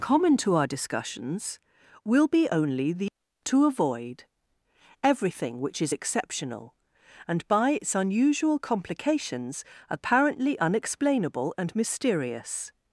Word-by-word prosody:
Common 300 Hz, +3 st, +5 dB
to 195 Hz, -6 st, +2 dB
our 150 Hz, -3 st, +4 dB
discussions 140 Hz, -, -5 dB, 0.4 s
will 265 Hz, +8 st, +5 dB
be 325 Hz, -2 st, +3 dB
only 145 Hz, -2 st, 0 dB
the 190 Hz, +4 st, -4 dB, 0.4 s
to 275 Hz, +3 st, +5 dB
avoid 125 Hz, -, -2 dB, 0.8 s
everything 190 Hz, -, 0 dB
which 140 Hz, -, -4 dB
is 160 Hz, -4 st, 0 dB
exceptional -, -, -4 dB, 0.5 s
and 170 Hz, -1 st, -2 dB
by 220 Hz, +6 st, +4 dB
its 250 Hz, -, 0 dB
unusual 290 Hz, +11 st, +3 dB
complications 180 Hz, -, -3 dB, 0.3 s
apparently 270 Hz, +2 st, +2 dB
unexplainable 210 Hz, -, 0 dB
and 175 Hz, 0 st, -4 dB
mysterious. 170 Hz, -, -2 dB
200 Hz, 105 wpm, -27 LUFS, -, 0.8 s, Common